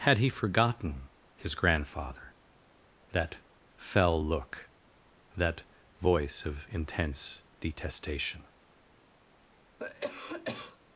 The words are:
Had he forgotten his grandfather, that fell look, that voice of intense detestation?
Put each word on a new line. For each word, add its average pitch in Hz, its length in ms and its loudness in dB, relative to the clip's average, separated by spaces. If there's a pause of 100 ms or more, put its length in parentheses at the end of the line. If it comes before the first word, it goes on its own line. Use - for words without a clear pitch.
Had 135 100 8
he 127 120 4
forgotten 95 800 0 (260)
his - 180 -6
grandfather, 76 800 0 (760)
that 82 240 0 (400)
fell 87 440 4
look, 78 520 -2 (640)
that 85 280 0 (380)
voice 85 440 2
of 71 240 -6
intense 78 720 -4 (200)
detestation? - 840 -6 (2500)